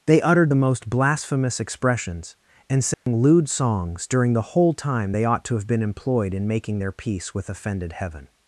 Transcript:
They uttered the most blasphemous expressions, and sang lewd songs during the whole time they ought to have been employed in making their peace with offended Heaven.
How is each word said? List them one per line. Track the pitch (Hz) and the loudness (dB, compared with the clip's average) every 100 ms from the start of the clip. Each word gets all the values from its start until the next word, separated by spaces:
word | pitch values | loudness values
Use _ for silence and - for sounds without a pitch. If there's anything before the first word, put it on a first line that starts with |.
| - | 4
They | 156 | 4
uttered | 147 175 143 | 6 4 4
the | |
most | 135 131 127 107 | 4 2 0 -2
blasphemous | 120 135 151 - 135 127 - | 0 0 0 -2 -2 -2 -4
expressions, | 110 - 127 120 - 85 80 - _ _ _ | -8 -2 0 0 -4 -10 -12 -20 _ _ _
and | 135 | 0
sang | 123 - - 113 | 0 -4 -2 2
lewd | 135 170 147 | 6 6 4
songs | - 127 104 87 85 - | 0 0 0 -2 -8 -2
during | 131 120 | 0 2
the | 117 107 | 2 0
whole | 175 170 | 2 2
time | 156 147 123 98 | 0 -4 -2 -2
they | 101 | 0
ought | 117 113 - | 0 -2 -2
to | |
have | 117 101 | -4 -2
been | 117 | -2
employed | 107 101 - 123 98 | -2 -4 -2 0 0
in | 95 104 | -2 -2
making | 110 - 104 | -4 -4 -4
their | 98 | -6
peace | - - 95 - | -6 -6 -6 -6
with | 101 - | -8 -8
offended | 95 107 98 87 | -8 -6 -6 -6
Heaven. | - 92 80 67 _ | -8 -10 -10 -18 _